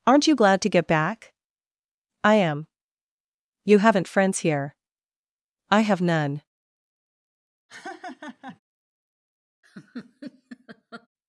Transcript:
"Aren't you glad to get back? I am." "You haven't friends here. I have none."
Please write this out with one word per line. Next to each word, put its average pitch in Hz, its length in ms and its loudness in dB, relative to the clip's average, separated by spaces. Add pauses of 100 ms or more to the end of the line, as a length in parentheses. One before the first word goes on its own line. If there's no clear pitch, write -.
"Aren't 285 200 4
you 311 80 4
glad 196 280 2
to 208 80 -2
get 175 180 0
back? 165 460 -4 (880)
I 214 120 4
am." 156 320 -2 (960)
"You 202 140 6
haven't 202 280 2
friends 190 320 0
here. 147 360 -4 (920)
I 208 120 2
have 208 200 0
none." 151 400 -2 (4000)